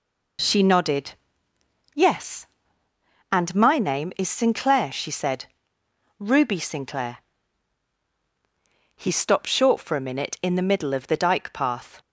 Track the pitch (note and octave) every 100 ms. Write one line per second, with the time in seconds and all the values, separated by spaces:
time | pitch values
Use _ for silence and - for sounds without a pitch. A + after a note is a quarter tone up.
0 | _ _ _ - - G#3 F#3+ F#3 E3 C#3+
1 | - - _ _ _ _ _ _ _ C#4+
2 | E4+ F#3+ - - - _ _ _ _ _
3 | _ _ _ F#3 F3 F#3 A#3 D4+ F3 C#3
4 | D#3 - F#3 - A#3 A3+ - C4+ D3 -
5 | - - D3 C3 - _ _ _ _ _
6 | _ _ G3+ C4+ C#4 F#3 - D3 C3+ C#3
7 | A#2+ B2 _ _ _ _ _ _ _ _
8 | _ _ _ _ _ _ _ _ _ _
9 | F#3+ - - G3+ - - C4 - - D3
10 | C3 C3 C#3+ - F#3 F3+ F#3 G3 D3 C3+
11 | - D#3 F3 F3+ - - C3+ B2 - -
12 | _